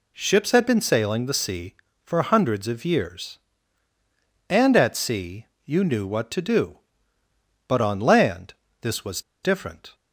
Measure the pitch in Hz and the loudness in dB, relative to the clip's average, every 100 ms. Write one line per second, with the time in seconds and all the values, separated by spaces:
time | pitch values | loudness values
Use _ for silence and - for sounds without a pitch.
0 | _ - - 190 - 247 240 226 - 127 | _ -10 0 0 4 2 2 0 2 2
1 | 104 113 123 135 - 90 90 _ _ _ | 2 -2 -2 -4 -4 -6 -10 _ _ _
2 | _ 170 - 220 143 104 104 117 170 160 | _ -4 2 2 2 -2 -4 -6 -2 -2
3 | 85 90 - - _ _ _ _ _ _ | -4 -10 -16 -16 _ _ _ _ _ _
4 | _ _ _ _ _ 196 269 226 117 - | _ _ _ _ _ 2 6 4 4 0
5 | - 107 87 98 - _ - 160 190 113 | -4 -4 -6 -12 -18 _ -4 0 0 0
6 | 95 107 117 - 175 226 87 - _ _ | -2 -4 -4 -6 0 0 0 -8 _ _
7 | _ _ _ _ _ _ _ 127 107 101 | _ _ _ _ _ _ _ 0 0 0
8 | 120 233 139 90 90 _ _ _ 120 - | 4 4 4 -2 -18 _ _ _ -6 -6
9 | 101 92 _ _ 180 190 - 82 - _ | -8 -10 _ _ -4 -4 -6 -16 -20 _
10 | _ | _